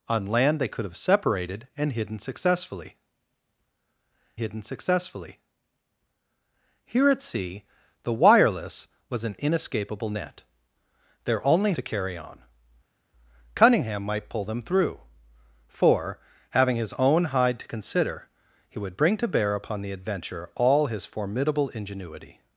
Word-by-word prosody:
On 110 -3 0
land 130 +9 +3
they 130 - +1
could 110 - -6
have 90 -2 -9
separated 110 - +1
and 150 -1 -1
hidden 110 -2 -5
successfully 135 - -2 1.4
hidden 110 -1 -6
successfully. 180 - -3 1.4
Here 275 +3 +4
at 275 0 +1
sea 95 - -5 0.4
the 120 - -2
wireless 115 - +5 0.2
was 120 -2 -4
an 105 -4 -4
inescapable 110 -9 -2
net. 105 -8 -8 0.8
Their - - -1
only 195 +8 +4
to 170 - -3
carry 95 -4 -4
on. 80 - -14 1.1
Cunningham 105 -2 +5
might 105 0 -4
pull 110 -3 -4
them 110 +4 -5
through. 185 +8 0 0.7
For, - - +2 0.3
having 130 -1 +4
his 115 -3 -3
own 150 +7 +4
hide 125 -4 +1
to - - -12
consider, 110 -3 -2 0.4
he - - -10
would 95 -3 -7
bring 165 - +4
to 235 - -1
bear 105 - +1
upon 105 0 -5
the 100 -1 -6
adventure 95 -3 -7
all 140 +4 +4
his 105 -5 -5
formidable 135 +7 -1
ingenuity. 100 -6 -10
110 Hz, 130 wpm, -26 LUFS, 100-145 Hz, 1.4 s, wireless